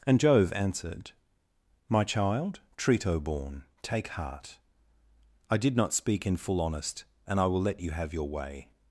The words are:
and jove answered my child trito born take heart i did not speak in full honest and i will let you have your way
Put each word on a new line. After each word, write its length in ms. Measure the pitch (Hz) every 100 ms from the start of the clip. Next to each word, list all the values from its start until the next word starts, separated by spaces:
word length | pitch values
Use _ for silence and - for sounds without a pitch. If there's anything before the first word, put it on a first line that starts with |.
| -
and 120 | 131
jove 320 | 151 131 90
answered 580 | 101 98 - 85 87 - _ _ _ _ _ _ _ _
my 160 | 110
child 560 | 104 110 98 113 185 - _
trito 480 | - - 117 95 82
born 420 | 76 76 69 69 - _
take 240 | - 113 -
heart 480 | - 73 69 - - _ _ _ _ _ _ _ _ _
i 80 | 110
did 180 | 131
not 180 | 120 104
speak 320 | - - 104
in 120 | 98 90
full 220 | - 92
honest 460 | 82 78 - - - _ -
and 120 | 98
i 60 |
will 160 | 92 92
let 180 | 101 -
you 120 | 87
have 220 | 80 80
your 140 | 80 73
way 440 | 73 69 69 - _ _